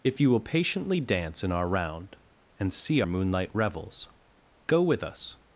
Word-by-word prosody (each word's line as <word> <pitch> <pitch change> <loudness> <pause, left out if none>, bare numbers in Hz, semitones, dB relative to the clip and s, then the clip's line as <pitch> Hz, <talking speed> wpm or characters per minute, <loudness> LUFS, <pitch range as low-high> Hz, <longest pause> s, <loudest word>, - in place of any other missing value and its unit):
If 130 +1 0
you 140 -3 +6
will 120 - +5
patiently 175 - 0
dance 90 - -2
in 95 - -1
our 90 0 0
round, 90 0 -4 0.4
And 95 -2 -1
see 150 +4 +2
moonlight 95 +1 -1
revels, 110 -1 -3 0.6
go 165 +2 +5
with 165 -4 +2
us. - - -9
100 Hz, 160 wpm, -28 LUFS, 90-145 Hz, 0.6 s, you